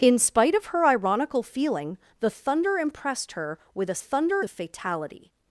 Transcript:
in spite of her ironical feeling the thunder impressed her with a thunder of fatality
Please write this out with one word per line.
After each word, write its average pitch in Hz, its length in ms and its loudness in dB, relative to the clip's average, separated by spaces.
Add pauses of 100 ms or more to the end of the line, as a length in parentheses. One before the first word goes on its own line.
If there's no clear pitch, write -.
in 247 160 6
spite 240 380 4
of - 180 -2
her 339 100 2
ironical 240 600 2
feeling 185 560 -4 (220)
the 220 100 2
thunder 349 480 -2
impressed 294 540 -6
her 156 260 -8 (160)
with 190 120 -2
a 180 140 -6
thunder 339 480 0
of 208 80 -4
fatality 160 840 -8 (180)